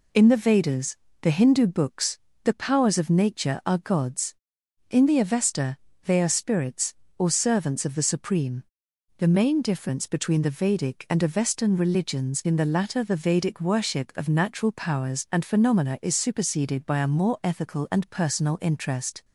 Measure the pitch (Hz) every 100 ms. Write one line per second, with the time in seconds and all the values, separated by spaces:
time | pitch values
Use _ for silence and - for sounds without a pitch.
0 | _ 214 220 247 220 208 156 131 135 -
1 | _ _ 170 151 247 269 220 175 139 -
2 | - - _ _ - - - 269 247 185
3 | 160 175 208 - 143 135 - 180 - 175
4 | 127 - - _ _ _ _ _ _ 247
5 | 277 294 185 240 - - 131 135 - _
6 | - 180 175 - - 202 131 - - -
7 | - _ 180 - 240 226 151 135 151 143
8 | 147 160 - 185 135 127 - _ _ _
9 | _ _ 170 180 247 302 240 180 - 131
10 | - 160 - 160 151 139 190 202 131 -
11 | - 170 165 180 226 - 220 185 175 180
12 | 175 139 131 135 170 160 151 160 202 254
13 | 214 180 170 175 185 - 170 220 208 143
14 | 131 - 156 156 196 - 220 - 170 139
15 | 131 131 - 175 - 214 233 208 135 135
16 | 175 - 254 226 185 156 143 135 - 143
17 | 139 151 202 240 180 165 160 151 143 196
18 | - - 160 - 151 151 170 151 - 127
19 | - - _